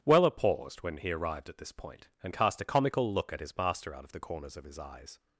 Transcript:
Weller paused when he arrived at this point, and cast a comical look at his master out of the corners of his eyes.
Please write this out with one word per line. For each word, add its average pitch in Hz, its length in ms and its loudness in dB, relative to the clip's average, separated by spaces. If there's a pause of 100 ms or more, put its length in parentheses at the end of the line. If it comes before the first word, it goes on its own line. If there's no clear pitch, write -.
Weller 160 280 8
paused 69 500 0
when 80 160 -4
he 90 140 -4
arrived 80 360 -2
at - 120 -14
this - 120 -12
point, - 380 -14 (140)
and 90 100 -6
cast - 300 2
a - 20 -4
comical 135 480 2
look 92 220 0
at 76 60 -10
his 73 140 -10
master 87 400 0
out 67 100 -14
of 69 80 -18
the 80 80 -10
corners 73 360 -8
of 73 80 -12
his 71 140 -14
eyes. 67 420 -14 (180)